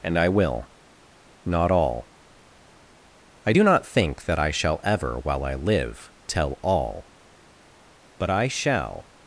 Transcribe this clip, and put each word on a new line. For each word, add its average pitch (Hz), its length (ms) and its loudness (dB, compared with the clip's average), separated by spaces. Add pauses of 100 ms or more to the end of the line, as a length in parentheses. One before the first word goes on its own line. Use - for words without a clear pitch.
"And 85 140 0
I 85 120 4
will. 82 380 0 (760)
Not 87 260 2
all. 67 380 0 (1400)
I 107 80 2
do 175 140 6
not 190 220 4
think 82 400 0
that 80 140 0
I 76 120 0
shall 78 320 0
ever, 69 360 -2
while 69 240 -2
I 67 100 -4
live, 67 580 -2 (140)
tell 71 340 -4
all. 65 540 -2 (1040)
But 92 120 -2
I 104 180 0
shall 69 640 -4 (140)